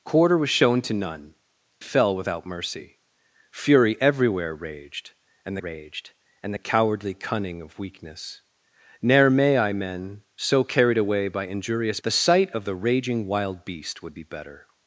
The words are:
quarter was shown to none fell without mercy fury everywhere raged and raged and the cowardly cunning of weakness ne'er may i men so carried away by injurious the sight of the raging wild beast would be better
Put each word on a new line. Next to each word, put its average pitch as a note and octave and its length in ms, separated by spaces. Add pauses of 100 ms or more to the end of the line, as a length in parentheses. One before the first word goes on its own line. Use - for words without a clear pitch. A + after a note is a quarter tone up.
quarter E3+ 340
was D3 120
shown B2 320
to A2 140
none D#2+ 400 (440)
fell G#2+ 360
without F2+ 300
mercy - 540 (520)
fury A#2+ 480
everywhere A#2 560
raged D2 580 (320)
and G2 120
raged D#2+ 540 (300)
and G2+ 120
the - 180
cowardly G#2+ 440
cunning F#2 480
of D#2 160
weakness - 640 (600)
ne'er C3+ 300
may C#3 260
i G#2 160
men F#2+ 500 (120)
so - 280
carried A#2+ 360
away G2+ 280
by G2 200
injurious G#2+ 560
the A2+ 80
sight F#3 400
of G2+ 140
the G2 100
raging A#2+ 500
wild G2 400
beast E2 380
would D#2+ 100
be E2 120
better D2 440 (180)